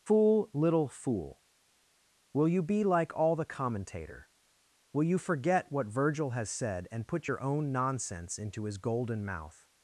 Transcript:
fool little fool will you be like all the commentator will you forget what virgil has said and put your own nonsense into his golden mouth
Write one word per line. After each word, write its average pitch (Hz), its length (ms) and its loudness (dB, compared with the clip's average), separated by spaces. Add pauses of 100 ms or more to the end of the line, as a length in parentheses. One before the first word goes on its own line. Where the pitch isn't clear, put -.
fool 214 500 6
little 160 360 4
fool 87 520 -4 (920)
will 151 140 4
you 180 140 2
be 208 220 0
like 170 320 2
all 160 200 4
the 156 100 -4
commentator 98 840 -6 (640)
will 143 100 2
you 175 140 2
forget 170 540 0
what 139 160 -2
virgil 139 440 0
has 117 180 -2
said 92 420 -4
and 113 160 -6
put 170 220 -4
your 131 140 -2
own 143 300 0
nonsense 123 680 -4
into 107 260 -6
his 104 120 -4
golden 113 460 -2
mouth 82 460 -10 (140)